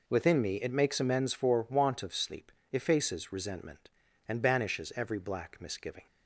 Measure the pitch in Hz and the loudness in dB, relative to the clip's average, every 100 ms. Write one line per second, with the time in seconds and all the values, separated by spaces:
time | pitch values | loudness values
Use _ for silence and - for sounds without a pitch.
0 | _ 120 170 160 104 98 123 135 143 - | _ 2 4 4 2 0 -2 2 2 2
1 | 127 127 131 - 131 120 113 135 139 123 | 2 2 0 0 2 2 2 2 2 0
2 | 92 - - 78 - _ _ 131 - 151 | -6 -6 -6 -8 -14 _ _ -4 2 2
3 | - 85 - 95 95 92 80 76 - _ | 2 -6 -6 -6 -6 -8 -10 -16 -20 _
4 | _ _ - 113 127 131 107 - 80 - | _ _ -6 0 2 2 0 -4 -6 -6
5 | 117 107 92 92 82 - 85 - 80 - | -4 -4 -2 -6 -6 -14 -12 -10 -10 -12
6 | _ _ | _ _